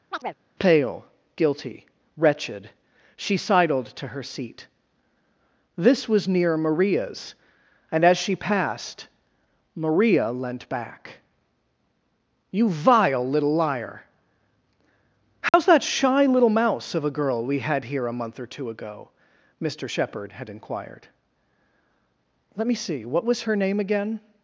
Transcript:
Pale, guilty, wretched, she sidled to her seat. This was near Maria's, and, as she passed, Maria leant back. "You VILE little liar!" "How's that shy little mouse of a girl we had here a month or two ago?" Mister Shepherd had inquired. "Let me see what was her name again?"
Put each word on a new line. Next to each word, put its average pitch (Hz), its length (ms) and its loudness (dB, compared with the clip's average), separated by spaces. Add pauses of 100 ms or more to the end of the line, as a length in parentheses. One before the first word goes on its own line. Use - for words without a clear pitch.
(580)
Pale, 147 480 2 (300)
guilty, 139 500 -2 (300)
wretched, 113 540 0 (460)
she - 200 -2
sidled 160 500 2
to - 220 -14
her 131 140 -10
seat. - 440 -12 (1080)
This 247 320 4
was 214 180 2
near 175 300 2
Maria's, 156 800 -2 (580)
and, 160 120 2
as 175 140 6
she - 160 -2
passed, 165 720 -4 (720)
Maria 160 560 2
leant 123 360 -8
back. - 520 -10 (1300)
"You 214 180 2
VILE 160 580 4
little 147 280 2
liar!" 127 520 -2 (1400)
"How's - 240 4
that 339 180 6
shy 269 420 2
little 254 240 4
mouse 214 460 0
of 147 80 0
a 151 60 0
girl 131 360 -2
we 139 140 0
had 139 240 -2
here 123 240 -4
a 120 100 -6
month 117 220 -8
or 123 60 -10
two 127 220 -10
ago?" 107 420 -12 (500)
Mister 139 280 -6
Shepherd 104 460 -4
had 107 160 -12
inquired. - 600 -10 (1500)
"Let 220 100 -2
me 240 80 0
see 135 300 -6
what 147 200 -2
was 233 180 -2
her 214 160 -2
name 202 240 0
again?" 208 400 -2 (220)